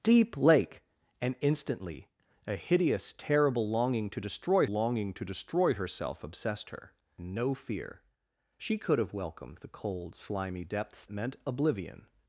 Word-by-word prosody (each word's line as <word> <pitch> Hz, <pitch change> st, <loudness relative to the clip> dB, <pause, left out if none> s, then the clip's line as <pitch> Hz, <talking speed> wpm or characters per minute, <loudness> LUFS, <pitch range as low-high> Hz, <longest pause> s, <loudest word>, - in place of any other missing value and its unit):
Deep 230 Hz, 0 st, +7 dB
Lake! 150 Hz, +1 st, +6 dB, 0.4 s
And 125 Hz, +1 st, 0 dB
instantly 140 Hz, -, -1 dB, 0.4 s
a -, -, -1 dB
hideous 180 Hz, -1 st, +2 dB
terrible 140 Hz, -7 st, +3 dB
longing 115 Hz, -1 st, +1 dB
to -, -, -6 dB
destroy 180 Hz, -, +3 dB
longing 105 Hz, -2 st, 0 dB
to -, -, -8 dB
destroy 165 Hz, -, +1 dB
herself 95 Hz, -6 st, -4 dB
obsessed 105 Hz, +7 st, -5 dB
her. -, -, -14 dB, 0.2 s
No 115 Hz, +10 st, -1 dB
fear. 130 Hz, -7 st, -8 dB, 0.6 s
She 220 Hz, -, -1 dB
could 170 Hz, -, +2 dB
have 110 Hz, -4 st, 0 dB
welcomed 95 Hz, -5 st, -8 dB
the -, -, -15 dB
cold, 90 Hz, -4 st, -7 dB
slimy 95 Hz, -3 st, -4 dB
depths 105 Hz, +5 st, -5 dB
meant 105 Hz, +6 st, -5 dB
oblivion. 130 Hz, -, -1 dB
115 Hz, 135 wpm, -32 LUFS, 95-145 Hz, 0.6 s, Deep